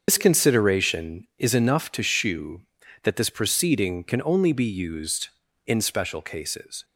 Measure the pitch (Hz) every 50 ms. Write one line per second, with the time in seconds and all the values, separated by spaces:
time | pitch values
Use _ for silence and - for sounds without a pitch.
0 | _ - - - - 202 160 - - 151 123 113 104 101 95 95 95 - - 82
1 | 82 82 82 92 - _ _ _ - 120 127 123 117 123 139 160 - - - -
2 | 107 - - - - 110 85 80 76 78 80 90 - _ _ _ _ - - _
3 | - 110 - - 113 - - - 110 98 - - - 175 143 107 101 90 90 87
4 | 85 - - 123 - 151 175 190 190 170 147 123 123 113 98 92 90 82 82 78
5 | 78 80 - - - - _ _ _ _ _ _ _ - 117 113 101 - - 104
6 | 92 - - 80 - - - 82 76 - - - - - - - - _ _